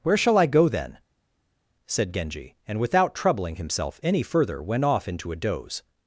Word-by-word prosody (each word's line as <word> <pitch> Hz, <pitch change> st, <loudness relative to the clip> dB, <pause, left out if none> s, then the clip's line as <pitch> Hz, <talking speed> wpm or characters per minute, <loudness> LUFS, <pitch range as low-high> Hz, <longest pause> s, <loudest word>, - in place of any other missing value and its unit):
"Where 210 Hz, -, +3 dB
shall 220 Hz, -1 st, +5 dB
I 175 Hz, -, +6 dB
go 155 Hz, +3 st, +6 dB
then?" -, -, -5 dB, 0.9 s
said 90 Hz, -, -2 dB
Genji, 80 Hz, -5 st, -7 dB
and 110 Hz, +1 st, -5 dB
without 185 Hz, +9 st, +3 dB
troubling 90 Hz, -6 st, -1 dB
himself 80 Hz, -4 st, -4 dB
any -, -, +1 dB
further, -, -, -1 dB
went 120 Hz, +7 st, -1 dB
off 145 Hz, -, +1 dB
into 85 Hz, -2 st, -7 dB
a 80 Hz, -, -6 dB
doze. -, -, -5 dB
110 Hz, 180 wpm, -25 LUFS, -, 0.9 s, I